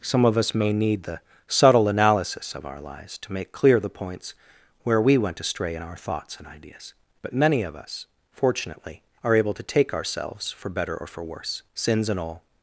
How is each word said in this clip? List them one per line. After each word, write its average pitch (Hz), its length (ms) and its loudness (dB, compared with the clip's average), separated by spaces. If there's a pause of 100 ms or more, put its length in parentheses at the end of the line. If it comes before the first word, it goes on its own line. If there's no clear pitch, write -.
Some 123 240 2
of 110 120 6
us - 180 0
may 107 180 2
need 107 300 0
the 82 180 -10 (260)
subtle 123 400 6
analysis 104 680 2
of - 100 -12
our 69 160 -12
lives 73 380 -14
to - 140 -10
make 95 180 -8
clear 127 280 6
the 98 100 -4
points 90 440 -12 (500)
where 113 180 2
we 135 160 6
went 101 220 -2
astray 85 360 -6
in 82 80 -8
our 85 160 -12
thoughts - 400 -8
and 76 100 -18
ideas, 76 460 -20 (280)
but - 120 -8
many 139 300 2
of 80 120 -8
us, - 320 -16 (260)
fortunately, - 720 -4 (200)
are 113 120 4
able 107 180 4
to 104 100 -8
take - 300 2
ourselves - 580 -6
for - 180 -12
better 87 280 -4
or - 100 -10
for - 160 -12
worse, - 400 -10 (120)
sins 110 340 0
and 98 100 -2
all. 82 260 -8 (180)